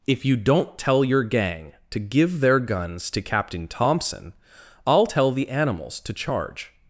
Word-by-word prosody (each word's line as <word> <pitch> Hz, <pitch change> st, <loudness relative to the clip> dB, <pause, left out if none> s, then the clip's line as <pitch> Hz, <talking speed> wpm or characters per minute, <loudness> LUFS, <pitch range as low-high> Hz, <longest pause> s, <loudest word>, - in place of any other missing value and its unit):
"If 135 Hz, -1 st, 0 dB
you 135 Hz, -1 st, +4 dB
don't 130 Hz, +4 st, +1 dB
tell 135 Hz, 0 st, +3 dB
your 135 Hz, 0 st, +2 dB
gang 90 Hz, -, -2 dB, 0.2 s
to -, -, -4 dB
give 155 Hz, -, +1 dB
their 130 Hz, 0 st, +5 dB
guns 90 Hz, -8 st, -5 dB
to 105 Hz, -, -2 dB
Captain 95 Hz, -3 st, -4 dB
Thompson, -, -, -1 dB, 0.5 s
I'll 215 Hz, +3 st, +6 dB
tell 135 Hz, -12 st, +2 dB
the 135 Hz, +2 st, -3 dB
animals 135 Hz, -, -3 dB
to -, -, -8 dB
charge. -, -, -6 dB
130 Hz, 165 wpm, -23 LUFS, 95-135 Hz, 0.5 s, I'll